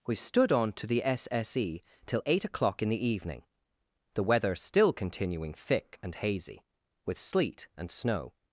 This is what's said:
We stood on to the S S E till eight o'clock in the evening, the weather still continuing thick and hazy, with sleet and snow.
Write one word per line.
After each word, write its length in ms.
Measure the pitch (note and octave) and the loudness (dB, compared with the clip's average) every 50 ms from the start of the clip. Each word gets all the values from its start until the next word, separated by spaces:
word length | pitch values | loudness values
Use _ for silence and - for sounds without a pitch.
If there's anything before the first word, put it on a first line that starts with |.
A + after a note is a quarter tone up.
| _ | _
We 80 | - A2+ | -2 -4
stood 360 | - - - - A#3+ C4 B3 | -2 -4 0 4 4 4 6
on 220 | C#3+ A#2+ A2+ G#2+ - | 4 2 2 0 -2
to 140 | - - | -6 -2
the 160 | A#2 A#2+ A#2 - | 0 0 2 2
S 240 | C3+ C3 B2 - - | 2 0 -2 -4 -4
S 260 | B2 A#2 A2+ - - | -4 -2 -2 0 0
E 280 | C3+ A2 F2 D#2+ F2 _ _ - _ - | 0 -2 -2 -4 -8 _ _ -20 _ -6
till 160 | - - A2+ - | -2 -2 -2 0
eight 180 | C#3+ E3 F#3+ - | 0 0 0 0
o'clock 380 | G3 - - - G#2 F#2+ - | -4 -2 0 0 0 2 0
in 80 | G#2+ G#2+ | 0 0
the 160 | A2 G2 A#2 | 0 0 0
evening, 380 | A#2+ A2+ F#2+ - F2 C#2+ A#1 _ _ _ _ _ _ _ _ _ _ _ _ _ _ _ | -2 -2 -2 -4 -6 -8 -8 _ _ _ _ _ _ _ _ _ _ _ _ _ _ _
the 80 | - G2 | -2 4
weather 320 | G2 A#2 A#2 A2+ G2 F2+ | 4 4 4 4 2 0
still 380 | - - - - G3 G#3+ F#3 - | 0 -4 2 4 6 6 6 4
continuing 600 | - G2+ F2+ - - F#2+ F2+ F2 D#2+ D#2+ D#2 D#2 | 2 -2 -4 -2 -2 -2 -2 -2 -2 -4 -6 -8
thick 460 | - - - C3+ - - _ - - | -12 -2 0 0 0 0 _ -20 -10
and 140 | - F2+ E2+ | -10 -10 -8
hazy, 500 | - - G#2+ G2+ F#2 - - G#1 - _ _ _ _ _ _ _ _ _ | -2 -2 -2 -2 -2 -6 -10 -16 -18 _ _ _ _ _ _ _ _ _
with 140 | - F#2 - | -6 -4 -4
sleet 480 | - - - F#3+ D#3+ G2+ - - - _ _ | -4 0 0 0 0 0 -4 -10 -14 _ _
and 140 | - F2 F2 | -10 -8 -8
snow. 420 | - - - A#2+ A2 E2+ C2 B1 _ _ _ _ | -8 -2 -2 0 0 0 -4 -8 _ _ _ _